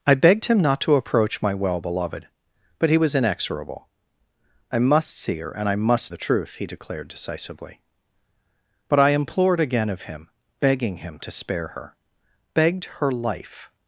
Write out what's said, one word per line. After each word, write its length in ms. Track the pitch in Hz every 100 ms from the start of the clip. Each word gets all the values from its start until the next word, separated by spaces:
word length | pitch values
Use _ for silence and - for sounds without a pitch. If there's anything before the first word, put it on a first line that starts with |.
I 100 | -
begged 300 | 139 165 214
him 140 | - 226
not 220 | 160 135
to 140 | -
approach 480 | 143 - 120 107 -
my 100 | 104
well 260 | 98 98 90
beloved, 480 | 90 87 87 85 - _ _ _ _ _
but 100 | 156
he 80 | 160
was 160 | 156
inexorable. 760 | 139 113 87 - 76 71 67 _ _ _ _ _ _ _ _ _
"I 80 | 120
must 400 | 127 151 - -
see 180 | - 82
her 140 | 80
and 180 | 98 104
I 80 | 101
must 380 | 110 120 -
the 80 | 87
truth," 380 | - 117 82
he 120 | - 98
declared 400 | 87 - 82 76
decisively. 760 | - - 82 - 78 80 - _ _ _ _ _ _ _ _ _ _ _
But 100 | 139
I 120 | 139
implored 500 | 147 143 - 185 170
again 280 | 143 123 107
of 140 | 92
him, 260 | - 78 80 _ _ _
begging 380 | 139 135 117 87
him 220 | 87 78
to 120 | -
spare 380 | - - 90 82
her 260 | - - _ _ _ _ _ _
begged 300 | - 160 185 - -
her 120 | 139
life. 600 | 127 117 85 - - - _